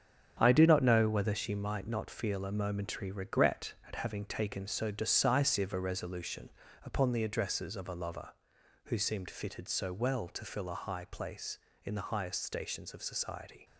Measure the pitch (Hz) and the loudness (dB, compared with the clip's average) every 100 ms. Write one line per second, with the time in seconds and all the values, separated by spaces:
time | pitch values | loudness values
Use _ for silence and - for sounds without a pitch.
0 | _ _ _ - 123 131 160 156 127 113 | _ _ _ 4 6 10 10 8 8 6
1 | 110 107 101 101 - 104 101 104 - 113 | 6 4 2 0 -2 -2 -2 -4 -2 -4
2 | - - 110 98 98 104 101 101 101 - | -4 -4 -2 -2 -2 0 0 0 -2 -4
3 | 95 101 95 - 78 - - - - - | -6 -4 -2 4 4 2 -10 -12 -10 -6
4 | 107 101 101 - 104 101 98 - 110 101 | -4 -4 -6 -2 -2 -2 -6 -2 -4 -2
5 | 107 - 123 131 143 - 95 98 92 92 | 0 2 4 4 2 2 0 0 -2 -2
6 | 87 90 82 - - - - - - - | -4 -6 -6 -8 -12 -18 -20 -16 -4 2
7 | 131 120 110 113 98 - 87 104 90 87 | 2 2 0 0 0 -2 -6 -6 -6 -4
8 | 85 82 - _ _ _ _ _ - 107 | -4 -6 -10 _ _ _ _ _ -4 -2
9 | - 104 92 - 101 - 95 - 95 95 | 0 -2 -6 -6 -6 -6 -6 -4 -4 -2
10 | 123 131 87 - 107 107 90 87 - 90 | 0 0 -4 -8 -8 -6 -4 -6 -4 -6
11 | 90 - 90 - - - _ _ - 104 | -8 -8 -8 -6 -10 -12 _ _ -6 -4
12 | - 107 92 - - 87 87 - 90 - | -2 -2 -2 -6 -4 -6 -6 -8 -8 -10
13 | - - - 87 80 - - | -8 -6 -6 -8 -12 -18 -20